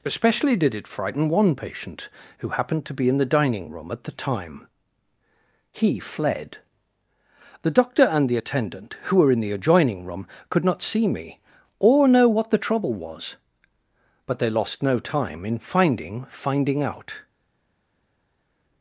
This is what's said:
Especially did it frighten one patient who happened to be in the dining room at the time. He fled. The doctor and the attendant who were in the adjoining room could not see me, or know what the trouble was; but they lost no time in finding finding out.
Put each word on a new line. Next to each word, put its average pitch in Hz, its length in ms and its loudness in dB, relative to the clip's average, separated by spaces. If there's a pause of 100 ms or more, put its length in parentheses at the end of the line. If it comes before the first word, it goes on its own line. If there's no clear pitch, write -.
Especially 233 520 2
did 151 180 2
it 104 140 -8
frighten 123 420 -2
one 175 260 4
patient - 540 -12 (280)
who 117 120 -8
happened 151 360 -4
to 143 80 -10
be 131 160 0
in 135 80 2
the 139 80 2
dining 123 440 0
room 82 220 -12
at - 140 -10
the - 60 -10
time. 90 560 -8 (1040)
He 151 280 0
fled. 87 580 -4 (1040)
The 165 80 0
doctor - 320 4
and 151 260 2
the 120 80 2
attendant 110 680 -4
who 190 120 0
were 147 160 6
in 117 80 4
the 104 140 -2
adjoining 113 500 2
room 90 240 -10 (220)
could 165 160 0
not 180 160 -2
see 220 260 -2
me, 82 320 -4 (400)
or 269 280 6
know 247 200 6
what 220 220 0
the - 80 2
trouble 196 360 -2
was; 82 440 -10 (880)
but 123 120 -4
they 117 120 0
lost 110 340 -2
no 131 160 2
time 87 460 -4
in 110 140 -4
finding 127 640 0
finding 143 580 -2
out. - 380 -8 (1600)